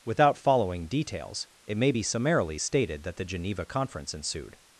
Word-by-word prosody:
Without 145 +5 +6
following 95 -11 +2
details, 145 - -4 0.2
it 105 - -4
may 130 +5 +5
be 115 -6 +1
summarily 115 - +2
stated 75 0 0
that 90 -1 -7
the 95 - -5
Geneva 95 +1 -5
Conference 130 - -4
ensued. 75 -1 -6
105 Hz, 165 wpm, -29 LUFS, 85-135 Hz, 0.2 s, Without